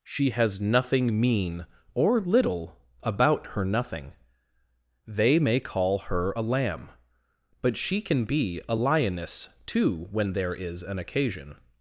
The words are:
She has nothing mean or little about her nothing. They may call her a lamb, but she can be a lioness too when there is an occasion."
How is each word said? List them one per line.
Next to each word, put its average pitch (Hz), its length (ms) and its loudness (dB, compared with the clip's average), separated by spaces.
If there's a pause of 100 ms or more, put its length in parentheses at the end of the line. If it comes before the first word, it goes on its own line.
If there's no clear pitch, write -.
She 139 280 0
has 107 300 0
nothing 120 580 2
mean 101 460 2 (280)
or 202 260 2
little 175 580 0 (260)
about 120 440 2
her - 180 -2
nothing. 92 480 -4 (920)
They 113 340 4
may 131 200 4
call 95 400 0
her 90 360 -2
a 117 60 -4
lamb, 113 500 -2 (720)
but 123 160 0
she 202 240 -2
can 131 240 0
be 107 440 -2
a 117 60 2
lioness 113 760 0 (160)
too 101 460 0
when 101 220 0
there 90 220 -2
is 87 280 -8
an 95 160 -6
occasion." 87 580 -4 (240)